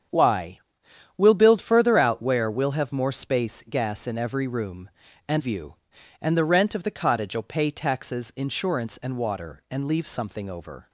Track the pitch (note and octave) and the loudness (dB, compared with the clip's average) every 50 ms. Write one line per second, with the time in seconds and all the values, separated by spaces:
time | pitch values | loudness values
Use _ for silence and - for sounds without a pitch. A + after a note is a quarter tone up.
0 | _ _ - E3 D3+ B2 A2 F#2+ E2+ F2 F#2+ _ _ _ _ _ _ _ - - | _ _ 2 4 4 4 4 0 -4 -8 -14 _ _ _ _ _ _ _ -20 -20
1 | - _ _ - F#3+ G#3+ A3 F3 A3 A3 A3+ - - - A#3 A#3 A#3+ A#3+ A3+ F3 | -20 _ _ 4 6 6 8 8 8 6 6 6 2 2 4 4 4 6 4 4
2 | C3+ A#2+ A2 - A2+ B2+ C3 A#2+ A2+ A2 G#2 B2 C3+ C#3 C3+ D#3 D3 C3 C#3+ C3+ | 4 4 2 0 0 0 2 2 2 0 0 0 -2 0 0 -2 -4 -2 -2 -2
3 | B2+ C3+ C3 - - _ C#3 B2 A#2+ A2 - - - - D3 C3+ A#2 G#2+ G#2 - | -2 -2 -2 -6 -2 _ 0 0 0 -2 -6 -12 -14 -4 -2 -2 0 0 -4 -6
4 | - B2 A2+ A2+ A#2 A#2 A#2+ C3+ C3+ B2+ A#2+ A#2+ G#2+ F#2+ F2 F2+ F#2 - _ _ | -6 -6 -4 -4 -4 -2 -2 -4 -4 -2 -2 -4 -4 -4 -8 -12 -14 -16 _ _
5 | _ - _ _ _ - D3+ D#3 C#3+ B2+ G#2+ F2+ D#2 C#2 - _ _ _ _ - | _ -20 _ _ _ -2 -2 -2 0 -2 -4 -4 -6 -10 -16 _ _ _ _ -20
6 | - - _ _ - D#3 E3 E3 D#3+ D#3 F3 F3+ G#3 G#3+ - - E3+ G#3 - - | -20 -20 _ _ -2 0 2 2 2 4 4 4 2 2 -2 -4 -6 -6 -6 0
7 | - D3 A#2+ G#2+ G#2+ F#2 - A#2 G#2+ _ - E3 D3+ D3+ - - - D3+ C3 - | 0 0 2 0 -2 -4 -4 -6 -6 _ -2 -2 -2 -2 -2 -2 -2 -2 -2 -2
8 | - - B2+ B2 A#2 - _ - C3+ C#3 - - - F#3+ E3 B2+ A#2 A2+ - - | -6 -8 -8 -8 -8 -10 _ -6 -6 -6 -6 -4 -4 -2 -2 -2 -4 -6 -10 -8
9 | - C3 C3 A#2+ A#2+ A2 G2+ F#2 E2+ D#2+ C#2+ - _ _ - C3+ C#3 C#3 D#3 E3 | -8 -6 -4 -4 -2 -4 -4 -6 -8 -12 -14 -18 _ _ -6 -6 -2 -2 -2 -2
10 | D#3+ - - - A2+ G2 - G#2+ G2+ G2 F2+ E2+ E2+ D#2+ C#2+ C2 - _ | -2 -6 -6 -6 -8 -6 -8 -10 -8 -8 -8 -10 -10 -12 -14 -14 -16 _